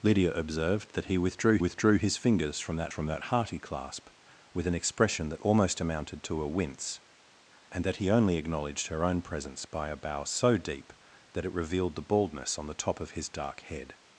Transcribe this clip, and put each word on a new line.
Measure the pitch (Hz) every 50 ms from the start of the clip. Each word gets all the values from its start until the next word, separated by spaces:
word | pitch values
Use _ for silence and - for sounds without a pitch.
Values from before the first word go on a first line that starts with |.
| -
Lydia | 107 104 98 90 85 -
observed | 82 80 76 78 80 80 85 101 107 - - -
that | 87 -
he | - 95 90
withdrew | 90 92 - - - 113 110
withdrew | 98 87 87 - - - 110 107 92
his | 104 101 -
fingers | - - 127 110 85 78 73 73 -
from | - - 82
that | 82 80
from | 76 - - 78
that | 76 78 69 -
hearty | - 123 120 113 - 92 82
clasp | - - 85 69 65 - - - _ - - _ _ - - - - - _
with | 90 82 90
an | 87
expression | 82 - - - - 113 107 - - 82 76
that | 80 -
almost | - 101 107 110 98 90 - -
amounted | 90 82 80 78 76 - - 76
to | - - 85 78
a | 76 73
wince, | 78 95 90 71 65 - - - - - - - - _ _ _ _ _ _ _ - - _ -
and | - 98 -
that | 95 90
he | - 101 92
only | 104 120 110 95 87
acknowledged | 82 76 82 82 76 73 73 73 - - -
her | 80 80 85
own | 90 90 90
presence | 87 - 87 76 69 69 67 - -
by | - - 80 76 76
a | 76
bow | 71 - 78 73 71 71
so | - - - - 123 120 92
deep | 82 85 73 69 - - - _ - - - - - _
that | - 90 82
it | 92 90
revealed | 90 82 78 90 92 90 90 76
the | 80
baldness | 78 - 104 104 104 85 76 69 65 - - -
on | 76 76
the | 78
top | - - 95 87 -
of | 82 -
his | - 82 76 -
dark | - 78 73 69 - -
head. | - - 80 71 65 67 - - _ _ _